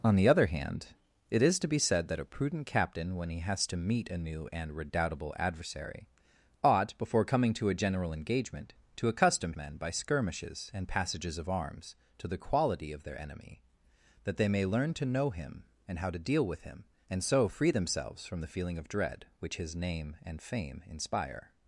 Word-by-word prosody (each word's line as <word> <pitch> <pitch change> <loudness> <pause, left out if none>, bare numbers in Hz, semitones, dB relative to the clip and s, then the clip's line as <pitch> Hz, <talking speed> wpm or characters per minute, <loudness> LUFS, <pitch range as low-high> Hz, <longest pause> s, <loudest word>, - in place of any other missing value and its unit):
On 110 -3 +7
the 95 0 +7
other - - +9
hand, - - -5 0.3
it 115 +3 +4
is 180 +5 +7
to - - 0
be 150 - +2
said 85 - +4
that - - -3
a - - -6
prudent 145 +2 -3
captain, 90 -7 0
when 85 -1 -4
he 85 +1 -6
has 100 +3 +1
to 90 - -4
meet 110 +6 -1
a 90 - -5
new 80 -2 -6
and 80 -3 -7
redoubtable 80 -1 -2
adversary, 90 -2 -5 0.5
ought, - - +6
before 110 - +3
coming 125 -2 +4
to 110 -2 +1
a 95 - +2
general 95 -3 0
engagement, 80 - -3 0.2
to 115 - +1
accustom 140 - +4
men 75 0 -10
by 85 0 -4
skirmishes 115 - -2
and 95 -2 -5
passages 85 0 -2
of 85 - -8
arms, 95 0 -4 0.2
to - - -7
the - - -4
quality 75 -1 +1
of 75 0 -12
their - - -9
enemy; 70 -4 -13 0.6
that - - -3
they 110 -2 +3
may 100 -1 +3
learn 125 +11 +2
to 150 -3 -3
know 135 +3 +2
him, 80 - -11 0.2
and 90 - -6
how 95 +2 -2
to 90 - -6
deal 80 - +2
with - - -6
him, - - -15 0.2
and 95 -1 -2
so 135 +6 +5
free 155 +3 +3
themselves 90 - -1
from 85 -3 -6
the 80 - -10
feeling 90 -2 -3
of 80 - -9
dread - - -3
which - - -6
his 80 -1 -6
name 85 -3 -5
and 80 -1 -10
fame 95 - -6
inspire. 80 -1 -4
90 Hz, 200 wpm, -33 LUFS, 80-115 Hz, 0.6 s, other